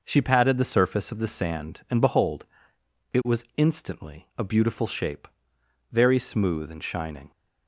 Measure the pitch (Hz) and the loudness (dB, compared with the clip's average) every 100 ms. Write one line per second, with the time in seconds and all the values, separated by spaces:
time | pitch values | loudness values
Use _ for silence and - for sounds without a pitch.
0 | - 147 123 127 123 127 123 110 95 104 | 0 -2 4 4 4 2 2 4 2 0
1 | - 107 110 - 87 80 76 - _ 120 | -6 -6 -4 -2 -4 -4 -8 -14 _ 2
2 | 120 - 90 76 - _ _ _ _ _ | 2 2 -2 -4 -14 _ _ _ _ _
3 | _ 127 120 117 - - 156 160 - 80 | _ -2 0 -2 -2 0 0 0 -10 -10
4 | 78 76 _ - 98 107 110 - 110 - | -12 -16 _ -8 0 2 2 0 -6 -2
5 | 80 73 - _ _ _ _ _ _ 117 | -4 -6 -16 _ _ _ _ _ _ 2
6 | 123 131 - 113 95 82 78 80 - 87 | 4 4 0 0 0 0 -6 -10 -8 -6
7 | 80 73 71 _ _ _ | -8 -10 -16 _ _ _